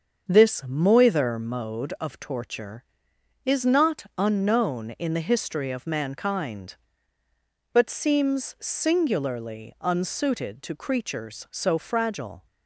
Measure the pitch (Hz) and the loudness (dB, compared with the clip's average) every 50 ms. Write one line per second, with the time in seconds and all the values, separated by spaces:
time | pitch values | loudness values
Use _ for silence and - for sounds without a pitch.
0 | _ _ _ _ _ - 175 208 220 220 - - 139 127 131 147 170 190 220 247 | _ _ _ _ _ 6 8 8 8 8 4 -8 -8 -6 -2 2 4 6 8 8
1 | 254 240 170 156 135 120 117 113 113 113 123 123 113 110 110 113 127 151 - - | 8 6 6 4 2 2 0 -2 -4 -4 -4 -4 -4 -4 -4 -4 -4 -6 -6 -6
2 | - 120 - _ - - 139 120 - _ - - 107 101 107 123 _ _ _ _ | -8 -8 -8 _ -8 -6 -6 -6 -6 _ -10 -10 -10 -10 -12 -14 _ _ _ _
3 | _ _ _ _ _ _ _ _ _ 262 277 262 240 254 254 277 311 320 311 - | _ _ _ _ _ _ _ _ _ -2 0 2 2 2 4 4 4 2 0 -4
4 | - - _ - 196 214 214 196 196 208 220 247 226 160 131 117 110 110 117 - | -12 -12 _ 0 0 2 2 2 2 2 2 2 2 0 -2 -4 -6 -8 -8 -4
5 | 170 160 160 165 156 175 240 226 - - - 151 135 131 127 127 _ 160 160 151 | -4 -2 -2 -2 0 0 0 0 0 -6 -4 -4 -4 -4 -4 -6 _ -4 -4 -2
6 | 147 135 135 - - 202 196 190 160 123 107 101 92 85 - _ _ _ _ _ | -2 -4 -6 -4 -4 -2 -2 -2 -4 -4 -6 -8 -10 -14 -16 _ _ _ _ _
7 | _ _ _ _ _ _ _ _ _ _ _ _ _ _ _ 233 240 - - - | _ _ _ _ _ _ _ _ _ _ _ _ _ _ _ 2 2 2 -6 -4
8 | - 302 294 294 277 277 269 269 - - - _ - - - - - 320 339 359 | 0 0 2 2 2 0 -2 -4 -6 -10 -16 _ -10 -10 -8 -4 0 0 2 2
9 | 339 254 220 151 135 135 123 120 113 113 110 110 110 113 - _ - 180 175 175 | 2 2 0 0 0 -2 -4 -4 -6 -8 -10 -10 -12 -16 -16 _ -2 0 0 0
10 | 185 - - - 294 277 254 - 135 104 107 139 - - 156 _ - - 262 247 | -2 -4 -4 -2 0 0 0 0 -4 -8 -8 -10 -10 -10 -10 _ -4 -2 -2 -2
11 | - - - 117 113 113 - - - _ - - - 190 165 160 - - - 226 | -2 -4 -8 -8 -8 -10 -14 -16 -18 _ -12 -2 0 0 0 0 -2 -2 0 0
12 | 226 226 214 - 123 101 92 92 _ _ _ _ _ | 0 0 -4 -6 -8 -10 -10 -14 _ _ _ _ _